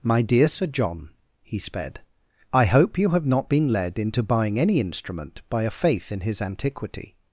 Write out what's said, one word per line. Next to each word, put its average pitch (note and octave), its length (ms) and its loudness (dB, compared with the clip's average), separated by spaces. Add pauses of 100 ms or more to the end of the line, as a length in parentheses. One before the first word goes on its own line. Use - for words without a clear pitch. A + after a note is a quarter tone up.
"My A#2 180 2
dear A#2+ 260 4
Sir - 180 -2
John," E2+ 460 -4 (320)
he G#2 160 -6
sped, D#2 420 -6 (500)
"I B2+ 140 6
hope B2+ 320 4
you F#3+ 120 2
have E3 160 0
not C3 260 0
been D3 180 2
led G2 320 0
into G#2+ 240 0
buying A2 340 0
any F3 220 2
instrument F2+ 720 -4
by A2+ 140 -2
a A2 80 -2
faith - 400 0
in G2 100 -4
his G#2 200 -2
antiquity. - 760 -8 (180)